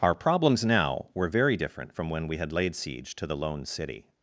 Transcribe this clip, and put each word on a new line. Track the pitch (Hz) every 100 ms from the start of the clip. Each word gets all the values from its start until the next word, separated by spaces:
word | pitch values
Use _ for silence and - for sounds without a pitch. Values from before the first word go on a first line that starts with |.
Our | 90
problems | 85 160 180 156 123
now | 113 113 73 65 -
were | 92 87
very | 110 139
different | 101 71 - 64
from | - 82
when | 80 80
we | 80
had | 78
laid | 82 92
siege | 87 80 62 62
to | - 76
the | 76
Lone | 78 76
City. | 65 - 73 52 _ _